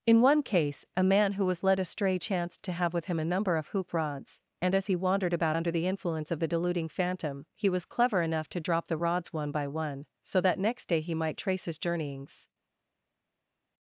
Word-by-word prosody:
In 230 0 +8
one 285 +4 +7
case, 165 - 0
a 185 - +4
man 195 +1 +5
who 195 0 0
was 185 -1 -1
led 190 0 +4
astray 190 +1 0
chanced 180 -2 -1
to 180 - -2
have 175 0 0
with 170 -2 -2
him 170 -3 -1
a 155 - -1
number 180 0 +1
of 155 -1 -4
hoop 190 -3 -3
rods, 150 -4 -3 0.2
and 180 +1 +2
as 195 0 +2
he 190 - +2
wandered 185 0 +1
about 165 -1 +1
under 165 +1 0
the 170 0 0
influence 175 -5 -2
of 165 - -1
the 165 - +1
deluding 170 0 -1
phantom, 160 -6 -3
he 205 -2 +1
was 180 -2 -1
clever 240 -7 +2
enough 160 -2 -2
to 175 - -4
drop 165 +1 0
the 165 - -1
rods 170 +1 -1
one 150 -2 -3
by 145 -1 -2
one, 145 -1 -5 0.2
so 185 - +1
that 185 -1 +3
next 220 +6 -1
day 165 -3 +3
he 165 +2 -4
might 160 -1 -2
trace 190 -2 -1
his 165 -3 -3
journeyings. 150 -5 -5
175 Hz, 220 wpm, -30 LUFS, 160-190 Hz, 0.2 s, In